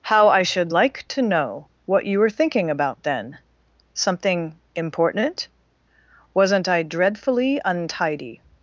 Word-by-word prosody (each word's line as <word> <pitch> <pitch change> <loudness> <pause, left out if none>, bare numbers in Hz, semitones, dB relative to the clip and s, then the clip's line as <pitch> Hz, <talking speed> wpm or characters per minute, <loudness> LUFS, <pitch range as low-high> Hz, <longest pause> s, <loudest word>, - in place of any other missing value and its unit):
"How 215 -1 +6
I 195 - +6
should 175 -2 0
like 220 +11 +2
to 270 - -2
know 170 - -1 0.2
what 195 +2 +1
you 200 +1 +1
were 225 0 +5
thinking 220 - 0
about 145 -3 -2
then! - - -4 0.6
Something 180 -4 -1 0.2
important?" 170 - -1 0.8
"Wasn't 195 -1 +3
I 175 -2 +3
dreadfully 245 - 0
untidy?" 165 -8 -3
185 Hz, 125 wpm, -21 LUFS, 165-210 Hz, 0.8 s, How